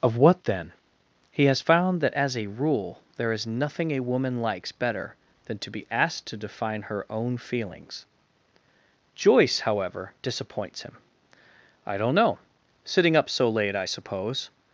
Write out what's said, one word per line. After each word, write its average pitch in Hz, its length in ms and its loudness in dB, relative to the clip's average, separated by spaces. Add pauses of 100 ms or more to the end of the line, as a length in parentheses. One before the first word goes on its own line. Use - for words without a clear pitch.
"Of 117 140 2
what 160 280 6
then?" 87 280 -4 (580)
He 143 140 2
has 135 160 4
found 175 400 2
that 139 140 0
as 139 240 -2
a 107 100 -4
rule 107 540 -2 (160)
there 117 160 -2
is 110 140 -4
nothing 147 440 -4
a 135 100 -2
woman 127 400 -2
likes 104 300 -4
better 113 440 -4 (320)
than 110 120 -6
to - 120 -12
be 107 200 -10
asked 139 360 -2
to 113 100 -10
define 107 460 -6
her 104 260 -6
own 117 280 -4
feelings, - 680 -8 (1120)
Joyce, 202 440 6
however, 95 600 -4
disappoints - 600 -8
him. - 100 -14 (920)
"I 101 100 -4
don't 117 180 0
know. 175 240 2 (460)
Sitting 170 320 4
up - 120 4
so 123 200 2
late 104 260 2
I 92 120 -2
suppose." 98 680 -6 (220)